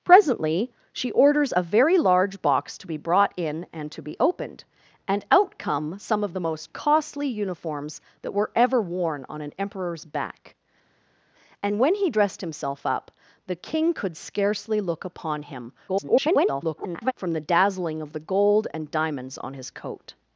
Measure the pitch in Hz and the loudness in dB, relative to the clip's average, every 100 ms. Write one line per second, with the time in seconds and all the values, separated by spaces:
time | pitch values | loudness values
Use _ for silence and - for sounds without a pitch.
0 | - 359 302 233 156 165 247 _ _ - | 10 8 8 0 0 0 -2 _ _ -8
1 | 247 - 285 294 277 180 170 208 302 359 | 0 4 6 4 2 0 2 4 4 4
2 | 202 180 196 190 160 135 - - 175 151 | 4 4 2 0 2 2 -2 -16 -8 -6
3 | 165 180 202 - 160 156 165 165 151 - | 0 2 2 0 -4 -4 -8 -8 -8 -8
4 | 147 135 294 - 135 71 - _ _ _ | -12 0 0 0 -10 -10 -20 _ _ _
5 | - 202 - 330 403 - 202 151 151 196 | -4 -4 4 4 4 -4 -4 -4 -4 -8
6 | - 208 202 175 170 156 - - 294 302 | -4 -2 -2 -4 -4 -4 -10 -6 0 0
7 | - 285 285 208 196 175 165 147 147 - | 0 -6 -4 -2 -4 -4 -6 -6 -8 -14
8 | _ _ - 202 214 220 240 247 180 180 | _ _ -6 -2 -2 2 2 2 0 -2
9 | 165 143 131 151 147 - 196 196 175 165 | -2 -4 -8 -10 -10 -6 -6 -4 -6 -6
10 | 147 143 110 - - _ _ _ _ _ | -6 -6 -6 -8 -20 _ _ _ _ _
11 | _ _ _ _ _ _ 202 208 269 403 | _ _ _ _ _ _ -4 2 2 2
12 | 381 214 202 - 170 - 143 139 143 127 | 0 2 0 0 -10 -6 -6 -4 -2 -4
13 | - _ _ _ - 180 - 311 320 320 | -6 _ _ _ -10 -10 -4 0 0 0
14 | 190 160 - - 202 208 - 214 185 160 | -6 -8 -8 -2 0 -2 -2 -2 -2 -6
15 | 180 - 160 151 143 139 120 _ - 190 | -8 -8 -6 -6 -6 -12 -12 _ -4 -4
16 | 143 254 302 320 381 139 160 - 185 170 | 2 2 4 2 2 0 -4 -4 -8 -4
17 | 220 - 185 160 156 170 202 190 175 156 | -4 -4 -4 -4 2 4 4 0 -4 -4
18 | 151 156 156 190 202 208 208 160 151 160 | -6 -10 -2 2 4 2 0 -6 -4 -2
19 | 156 143 131 - 127 139 127 - 143 - | -2 -2 -8 -10 -10 -10 -12 -10 -10 -10
20 | - - _ | -14 -20 _